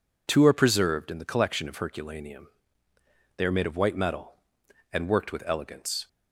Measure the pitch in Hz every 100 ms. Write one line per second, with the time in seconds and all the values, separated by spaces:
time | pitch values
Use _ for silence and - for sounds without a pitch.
0 | _ _ - 143 147 143 127 101 90 78
1 | - 82 80 120 101 - 73 - 80 -
2 | 76 78 73 71 71 _ _ _ _ _
3 | _ _ _ - 92 92 85 80 104 95
4 | 92 78 - _ _ _ _ _ _ 85
5 | 85 104 - 76 85 80 71 - - -
6 | - _ _